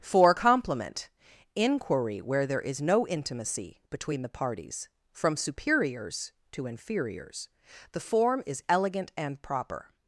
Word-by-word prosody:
For 180 -3 +8
compliment, 240 +6 +3 0.5
inquiry 210 - +1
where 135 +6 +1
there 135 -1 -1
is 135 +2 -5
no 200 +10 +4
intimacy 135 - -4
between 145 -4 -4
the 125 - -6
parties, - - -6 0.2
from 165 -2 +1
superiors 150 - 0 0.2
to 135 - -6
inferiors, 125 - -6 0.4
the - - -6
form 240 +3 +3
is 140 -1 -6
elegant 190 +1 +2
and 140 -3 -5
proper. 135 -2 -5
155 Hz, 125 wpm, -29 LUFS, 135-210 Hz, 0.5 s, For